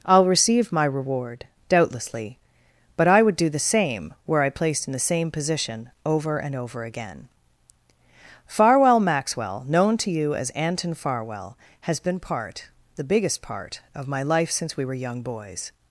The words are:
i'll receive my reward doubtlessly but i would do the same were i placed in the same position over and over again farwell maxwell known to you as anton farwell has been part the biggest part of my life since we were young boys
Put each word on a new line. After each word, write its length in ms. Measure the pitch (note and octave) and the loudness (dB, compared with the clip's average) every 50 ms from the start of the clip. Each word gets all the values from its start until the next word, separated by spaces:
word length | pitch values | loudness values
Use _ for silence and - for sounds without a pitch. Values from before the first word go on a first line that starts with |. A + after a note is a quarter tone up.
| _ | _
i'll 200 | - F#3 F#3+ F#3 | 8 6 8 8
receive 460 | F#3 F#3 E3+ - - A#3 A#3+ A3 - | 6 4 4 4 4 4 2 2 2
my 140 | E3+ D#3 D3+ | 0 0 0
reward 600 | C#3+ C3+ C#3 C3 C3+ C3+ B2+ B2 A#2+ A#2+ - - _ _ _ _ _ | 0 0 -2 -4 -4 -4 -4 -4 -8 -12 -16 -18 _ _ _ _ _
doubtlessly 720 | F#3 F3 E3 - C3 A#2 - - - A#2 A2 G#2 B2 _ _ _ _ _ _ _ _ _ _ _ _ | 4 4 4 4 0 -10 -10 -10 -8 -10 -10 -10 -12 _ _ _ _ _ _ _ _ _ _ _ _
but 100 | - E3 | 2 4
i 140 | F3 F#3+ G#3+ | 6 6 6
would 140 | A3+ G#3+ F3 | 6 4 4
do 140 | - E3+ D#3 | 2 0 0
the 100 | D3 C#3+ | 0 -2
same 560 | - - - A3 G3 D3 A#2 G2 D2+ D#2 - _ _ | -2 0 2 2 2 0 -2 -6 -8 -12 -14 _ _
were 160 | - D#3+ D3+ | -2 0 2
i 80 | C#3 C#3 | 2 0
placed 380 | C3+ - E3+ D#3+ D3 - - | 0 -2 -2 -2 -2 -2 -6
in 60 | - C3+ | -6 -6
the 60 | B2+ | -4
same 300 | - - F3 E3 E3 D#3+ | -2 -2 -2 -2 -2 -4
position 600 | - D#3 C#3+ D3+ D#3+ C#3+ - - A2+ A2 A#2 A#2+ _ _ _ | -4 -6 -4 -2 -2 -2 -4 -6 -8 -12 -12 -16 _ _ _
over 340 | D3+ D#3 D#3 D3 D#3 D3+ D3 | -2 -2 0 0 -2 -4 -4
and 160 | - D3 C3+ | -4 -6 -6
over 280 | B2+ B2 A#2 B2 A#2+ A2+ | -6 -8 -8 -8 -10 -10
again 440 | A#2 A2 A#2+ A2+ G2+ D#2+ C2+ - _ _ _ _ _ _ _ _ _ _ _ _ _ _ _ _ _ _ _ - - - - _ | -10 -10 -12 -12 -12 -14 -16 -20 _ _ _ _ _ _ _ _ _ _ _ _ _ _ _ _ _ _ _ -20 -20 -20 -20 _
farwell 520 | _ - - G#3+ A3+ C4 C#4 C4+ B3+ A#3+ A3+ | _ 2 4 6 6 8 8 8 6 6 6
maxwell 640 | G3+ F3 D#3 C#3 - - - B2+ A2 F#2+ F#2+ A2 B2+ | 4 2 0 0 -2 -4 -6 -6 -6 -6 -8 -8 -4
known 300 | C3+ D#3 E3+ F#3+ G#3+ A#3 | 0 2 4 4 4 2
to 140 | A3 - G#3 | 0 -2 -4
you 220 | E3+ D#3 D3+ D3 C#3+ | -2 -2 -2 -2 -2
as 160 | - B2+ C3 | -4 -6 -6
anton 440 | - - D#3 E3 F#3 F3 - F3 E3 | -4 -4 -4 -4 -4 -4 -4 -6 -8
farwell 600 | - - D3 C3 A#2 A2 A2+ G#2+ G2+ F#2 F#2+ - _ _ _ _ _ | -6 -4 -4 -4 -4 -6 -8 -10 -12 -12 -14 -16 _ _ _ _ _
has 180 | - - D#3+ - | -4 -4 -4 -2
been 200 | - F3+ F3+ F#3 | -2 -4 -4 -4
part 460 | - - E3+ B2 A2 F2 - - - - _ _ _ _ _ | -6 -6 -6 -6 -6 -8 -12 -16 -18 -20 _ _ _ _ _
the 80 | - C#3+ | -12 -4
biggest 380 | C3+ F#3+ A#3 G3+ D#3+ - - | 0 0 0 2 0 -4 -6
part 400 | - - A2 G2 F#2 - - - _ _ _ | -8 -10 -10 -10 -10 -12 -16 -18 _ _ _
of 140 | - C3 | -12 -8
my 160 | C3+ C#3+ C3+ C#3 | -6 -6 -4 -2
life 260 | D3 D#3+ E3 E3 D#3+ | 0 0 0 0 0
since 260 | - - E3+ D#3 - | -2 -6 -6 -6 -4
we 100 | - C3+ | -6 -6
were 80 | B2+ C3+ | -4 -6
young 280 | B2+ B2+ B2 A#2+ B2 | -6 -6 -8 -8 -8
boys 500 | A#2 B2+ A#2+ A2 G#2 G2 F#2 - - - _ _ _ _ | -8 -8 -8 -8 -10 -12 -12 -12 -12 -14 _ _ _ _